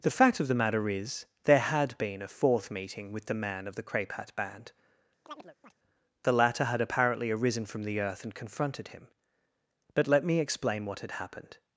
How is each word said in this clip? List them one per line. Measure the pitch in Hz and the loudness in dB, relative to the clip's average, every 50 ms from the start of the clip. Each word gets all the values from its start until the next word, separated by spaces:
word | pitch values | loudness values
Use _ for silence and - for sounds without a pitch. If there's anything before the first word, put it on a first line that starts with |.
The | - 156 | 2 0
fact | - - 262 254 240 - | 6 6 6 6 6 2
of | 156 | 0
the | 127 127 | 2 2
matter | 120 113 110 107 110 107 104 | 2 2 2 2 0 0 0
is, | 98 98 101 131 - - - _ _ _ _ | -2 -2 -4 -6 -10 -12 -12 _ _ _ _
there | - 147 135 | 6 6 8
had | 110 - 156 147 147 123 - _ | 6 2 0 0 0 0 -2 _
been | 113 104 98 98 98 | -6 -6 -6 -8 -12
a | |
fourth | 95 - - - 135 123 110 - - | -12 -4 2 2 4 4 2 0 -4
meeting | 107 95 95 98 - - 101 98 | -8 -8 -8 -8 -10 -12 -10 -8
with | 104 107 - | -8 -8 -4
the | - 117 | -4 -4
man | 110 104 101 98 95 95 | -4 -2 -4 -6 -6 -8
of | 101 95 | -8 -10
the | - - | -10 -10
crape | - - 113 101 - - | -4 -4 -4 -4 -4 -8
hat | - 110 - _ | -10 -10 -8 _
band. | - 104 95 101 104 117 - _ _ _ _ _ _ _ _ _ _ _ - 294 302 - - 285 _ - 240 _ _ _ _ _ _ _ _ _ _ - | -6 -6 -6 -8 -14 -18 -20 _ _ _ _ _ _ _ _ _ _ _ -18 -16 -16 -16 -20 -20 _ -20 -20 _ _ _ _ _ _ _ _ _ _ 0
The | 131 123 | 2 6
latter | 120 117 117 120 - 139 | 6 4 4 4 0 -2
had | 120 123 117 | 0 0 -2
apparently | 117 - - 135 123 123 120 110 120 113 | -2 0 2 2 2 2 2 0 -2 -2
arisen | 110 110 123 123 110 117 110 | 0 2 2 0 0 0 -6
from | 101 - 110 104 | -6 -6 -6 -4
the | 104 104 104 | -4 -2 -2
earth | 101 98 92 - - | -2 -4 -6 -8 -12
and | 113 107 | -12 -10
confronted | - 123 107 - - 147 143 135 - 107 | -10 -12 -12 -4 -4 -4 -4 -4 -8 -12
him. | - - - - - _ _ _ _ _ _ _ _ _ _ _ _ _ _ _ _ _ | -14 -16 -18 -20 -20 _ _ _ _ _ _ _ _ _ _ _ _ _ _ _ _ _
But | 151 147 | 0 4
let | 139 143 143 147 | 4 4 4 4
me | 175 165 165 | 2 0 0
explain | 151 - - - - 120 107 107 104 | 0 -2 -4 -2 -2 -2 -2 -2 -4
what | 101 98 - | -6 -8 -8
had | - - | -10 -10
happened. | - - 92 92 - - - - - _ _ _ _ | -8 -8 -10 -10 -10 -16 -16 -16 -20 _ _ _ _